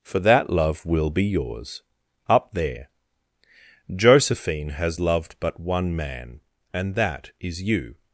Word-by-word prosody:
For -, -, -4 dB
that -, -, +5 dB
love 80 Hz, -2 st, 0 dB
will 80 Hz, -2 st, 0 dB
be 95 Hz, +6 st, 0 dB
yours, 100 Hz, -3 st, -5 dB, 0.4 s
up -, -, +3 dB
there. 60 Hz, +3 st, -5 dB, 1.0 s
Josephine 95 Hz, -, +5 dB
has 85 Hz, +3 st, -4 dB
loved 85 Hz, -1 st, -1 dB
but -, -, -5 dB
one 90 Hz, 0 st, -3 dB
man, 65 Hz, -6 st, -8 dB, 0.3 s
and 95 Hz, +2 st, -4 dB
that 100 Hz, -, -2 dB
is 90 Hz, -1 st, -8 dB
you. 105 Hz, -1 st, -3 dB
85 Hz, 135 wpm, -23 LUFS, 75-90 Hz, 1.0 s, that